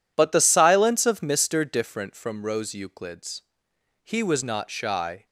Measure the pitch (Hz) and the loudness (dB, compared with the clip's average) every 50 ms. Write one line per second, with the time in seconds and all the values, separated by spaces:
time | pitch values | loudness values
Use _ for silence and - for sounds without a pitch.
0 | _ _ _ - 156 160 - 165 - - - 185 160 165 190 196 214 233 233 233 | _ _ _ 2 2 4 4 2 4 4 6 6 6 6 6 6 4 2 2 2
1 | - 247 214 - - 147 143 147 - - - 156 151 131 - 120 110 - - 110 | 0 -2 -2 -2 -4 -2 -2 -2 0 0 0 -2 -2 0 -2 -4 -4 -4 -8 -10
2 | 98 95 _ - - 117 107 107 104 107 107 110 110 104 - 101 98 92 _ - | -10 -10 _ -10 -10 -8 -8 -6 -6 -4 -4 -4 -6 -6 -10 -10 -12 -12 _ -12
3 | 95 90 87 85 - - - - _ _ _ _ _ _ _ _ _ _ _ _ | -12 -12 -12 -14 -14 -14 -14 -14 _ _ _ _ _ _ _ _ _ _ _ _
4 | _ - 214 226 226 185 156 131 135 123 110 104 107 - - - - 107 101 90 | _ -6 -4 -4 0 0 0 -2 -2 -4 -6 -6 -6 -8 -10 -8 -6 -4 -4 -4
5 | 85 85 87 98 _ _ | -4 -6 -8 -12 _ _